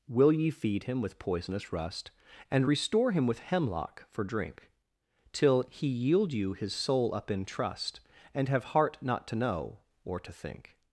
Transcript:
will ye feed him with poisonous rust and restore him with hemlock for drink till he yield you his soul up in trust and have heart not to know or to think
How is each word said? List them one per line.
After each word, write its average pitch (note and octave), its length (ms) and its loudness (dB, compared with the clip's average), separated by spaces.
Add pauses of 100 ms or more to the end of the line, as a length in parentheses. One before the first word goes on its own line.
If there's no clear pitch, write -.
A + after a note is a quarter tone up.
will C3+ 240 6
ye D#3+ 180 2
feed G#2 360 -2
him B2+ 160 -2
with G2 180 -4
poisonous F#2 520 -4
rust E2+ 380 -6 (400)
and C3+ 180 2
restore G#3+ 460 2
him D3+ 160 2
with A#2 120 0
hemlock A#2+ 720 -2
for - 140 -6
drink G2 480 -6 (640)
till C3 300 4
he - 260 -4
yield C#3+ 440 2
you G2 200 -2
his G2 200 -6
soul B2 400 0
up G2+ 160 -6
in F#2+ 160 -2
trust - 540 -6 (340)
and C#3 140 0
have C3 240 0
heart D#3 300 4
not B2 260 -2
to - 80 -6
know G2 460 -2 (240)
or F2+ 160 -4
to - 100 -16
think - 480 -12 (140)